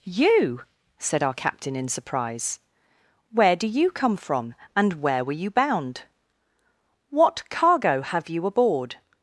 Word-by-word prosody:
"You!" 345 - +3 0.3
said 150 -2 -1
our 135 -2 +1
captain 135 +2 -4
in 130 -1 -5
surprise. 120 -2 -4 0.7
"Where 210 -6 +5
do 220 +5 -3
you 300 +12 +2
come 255 - 0
from, 120 -7 -5 0.2
and 200 -6 +1
where 130 -4 0
were 140 - -4
you 185 +7 -6
bound? 205 - 0 1.1
What 320 +3 +2
cargo 330 - +3
have 170 +3 -4
you 170 +2 -4
aboard?" 200 - +1
180 Hz, 135 wpm, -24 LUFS, -, 1.1 s, Where